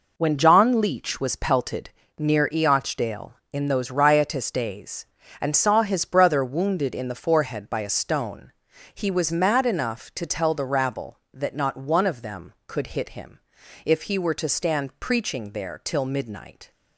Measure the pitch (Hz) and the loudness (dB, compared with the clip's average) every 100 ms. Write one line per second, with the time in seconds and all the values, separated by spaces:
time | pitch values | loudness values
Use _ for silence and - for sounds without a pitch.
0 | _ _ 160 147 160 180 233 240 214 127 | _ _ 0 4 8 8 8 4 0 -2
1 | - - 131 - - 131 - 82 - _ | -8 -4 -4 -4 2 2 2 -8 -8 _
2 | _ - 151 151 147 160 156 139 - - | _ -4 2 2 2 2 2 2 0 -4
3 | 117 101 95 _ _ 143 143 131 123 131 | -4 -4 -12 _ _ -4 0 0 0 4
4 | 147 151 143 143 - 131 113 98 - - | 6 6 2 -4 -4 -4 -4 -8 -12 -16
5 | - _ - - 143 147 214 214 208 185 | -16 _ -20 -6 -2 0 4 2 2 -2
6 | - 185 180 147 127 147 196 185 139 90 | 2 6 6 6 0 0 0 0 -2 -2
7 | 127 123 - 160 123 117 104 113 101 - | -6 -4 2 2 2 -6 -4 -4 -2 -4
8 | - 151 113 85 123 _ _ - - - | -2 -2 -2 -8 -18 _ _ -20 -20 -6
9 | 202 180 160 165 190 240 247 180 120 113 | -2 0 0 2 2 2 2 0 -2 -6
10 | - - - - 160 147 131 135 131 104 | -12 -10 -8 -2 0 0 -2 0 0 -4
11 | 71 _ _ 131 139 147 139 135 135 165 | -12 _ _ -6 -6 -2 -4 -4 0 2
12 | 202 123 117 98 85 _ - - - 143 | 2 -4 -10 -10 -14 _ -8 -6 -4 -6
13 | 127 - - - _ _ - - - 156 | -6 -10 -16 -20 _ _ -20 -10 0 0
14 | - 196 170 151 151 - 170 151 139 _ | 0 -2 -2 -2 -4 -2 -2 -2 -4 _
15 | - 240 - 131 104 104 92 78 - 151 | -2 -2 -2 -8 -8 -8 -8 -10 -4 -2
16 | 131 139 120 101 - _ - _ _ | -2 -4 -4 -10 -14 _ -20 _ _